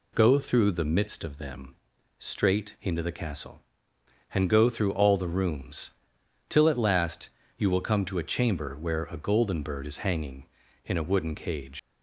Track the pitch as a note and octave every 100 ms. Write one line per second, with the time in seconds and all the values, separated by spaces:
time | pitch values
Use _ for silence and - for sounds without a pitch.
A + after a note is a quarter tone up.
0 | _ - A2+ C#3 - B2 G2+ F2 D2+ F2
1 | G#2 - D#2+ C#2+ C#2 B1+ - - _ _
2 | _ _ - - G2+ G2+ - - F#2+ E2
3 | E2 - D#2 D2 - - _ _ _ _
4 | _ _ _ G2 F#2 G#2+ A#2+ - G2+ F#2+
5 | G#2 G2 F2+ F2+ F#2 D2 C2 - - _
6 | _ _ _ _ _ D3+ D#3 B2 G#2+ F#2
7 | E2+ - - _ _ _ G2 F#2 - G#2+
8 | F#2 F#2 D#2 - B2 E2+ C#2+ C#2 E2 D#2+
9 | D#2+ D#2+ G2+ G#2+ G#2+ E2 D2 C#2 C#2+ -
10 | G2 E2+ D2 C2+ - _ _ _ - F2+
11 | D#2 F#2+ D#2+ D2+ - D#2 C2+ C2 _ _